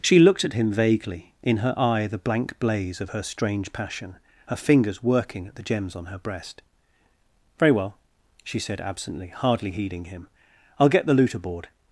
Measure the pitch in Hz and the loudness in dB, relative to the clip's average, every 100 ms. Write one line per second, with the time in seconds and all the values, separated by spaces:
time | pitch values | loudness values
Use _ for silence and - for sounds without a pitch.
0 | - 180 170 190 165 123 110 101 113 110 | 6 8 8 6 -2 0 0 2 2 2
1 | - 87 - _ 127 113 123 - 123 110 | 0 -10 -14 _ -2 0 0 0 0 0
2 | 107 107 123 113 127 - 117 107 92 90 | -2 -4 -2 -2 -4 -4 -2 -2 -4 -8
3 | 95 110 98 - 107 101 92 - 104 - | -8 -8 -8 -4 -2 -2 -6 -8 -10 -10
4 | 95 90 _ _ - - - 143 104 95 | -14 -18 _ _ -10 -6 4 4 4 0
5 | 117 123 113 101 90 - 98 110 95 90 | 0 0 0 -10 -12 -12 -4 -4 -4 -10
6 | 85 98 110 90 - - _ _ _ _ | -12 -10 -8 -10 -12 -20 _ _ _ _
7 | _ _ _ _ _ - 160 113 98 - | _ _ _ _ _ 2 4 4 0 -10
8 | _ _ _ _ - 110 - 101 92 95 | _ _ _ _ -8 -8 -6 -6 -8 -8
9 | - 92 90 - 127 113 98 90 98 90 | -10 -10 -12 -2 0 0 -2 -6 -6 -8
10 | 85 92 90 _ _ _ _ - 143 185 | -10 -14 -16 _ _ _ _ 2 4 4
11 | - 135 127 107 90 85 - _ _ | 4 4 4 0 -8 -10 -12 _ _